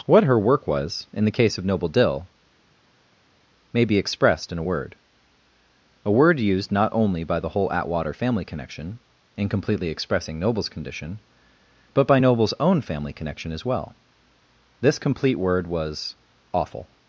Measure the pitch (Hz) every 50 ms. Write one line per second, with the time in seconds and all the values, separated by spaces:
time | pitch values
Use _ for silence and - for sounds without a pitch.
0 | - - 156 214 214 139 127 113 98 113 139 147 - - 73 69 71 85 - -
1 | - _ - - 107 107 - - 120 104 - - - 98 98 87 90 82 78 120
2 | 123 87 69 73 90 - _ _ _ _ _ _ _ _ _ _ _ _ _ _
3 | _ _ _ _ _ _ _ _ _ _ _ _ _ _ - 120 117 104 107 101
4 | 87 - - _ 139 117 87 - - - 87 82 82 90 90 73 64 - - _
5 | _ _ _ _ _ _ _ _ _ _ _ _ _ _ _ _ _ _ _ _
6 | _ 104 104 120 151 170 175 135 110 101 95 92 101 - 101 98 107 - - 113
7 | 110 101 90 82 82 78 85 82 78 80 - 101 98 - - 87 - 76 85 85
8 | 80 73 - - 120 123 123 95 85 - - 76 65 - - - 76 87 113 -
9 | _ _ _ _ _ _ _ - 104 95 - 101 - - 107 95 92 82 78 -
10 | - _ 107 87 - - 80 80 87 113 120 104 90 - - - 76 - - -
11 | - 78 98 104 _ _ _ _ _ _ _ _ _ _ _ _ _ _ _ 139
12 | 139 - 143 131 131 127 123 113 110 98 - - 139 175 196 151 110 - 82 73
13 | 73 73 - - 80 73 71 - - 85 80 80 - 123 127 95 71 - - _
14 | _ _ _ _ _ _ _ _ _ _ _ _ _ _ _ _ - 135 151 -
15 | - 143 127 - - 135 120 73 92 92 90 92 87 85 85 82 78 80 76 -
16 | - - - _ _ _ _ _ _ _ - 90 76 - - - 64 _ _ _
17 | _